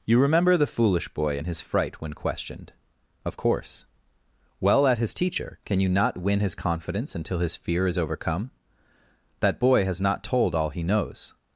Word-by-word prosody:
"You 115 +2 +5
remember 165 +6 +5
the 150 - +4
foolish 105 -10 +1
boy 75 -1 -2
and 70 - -6
his 85 -1 +1
fright - - -2
when 80 -1 -6
questioned?" - - -6 0.5
"Of - - -5
course." - - -1 0.7
"Well, 140 - +4
at 125 -4 +3
his 115 -2 +1
teacher, 180 0 -2
can 95 -2 0
you 95 -1 +2
not 95 +2 +2
win 100 +3 +1
his 100 -4 +2
confidence 90 - -3
until 85 +2 -4
his 85 -1 +1
fear 90 +2 -1
is 90 0 0
overcome? 80 - -2 0.9
That - - +1
boy 125 -6 +4
has 95 -1 -1
not 100 0 0
told 110 -5 +1
all 80 -1 +1
he 80 +3 -6
knows." 105 +5 -1
95 Hz, 180 wpm, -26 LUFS, 85-115 Hz, 0.9 s, You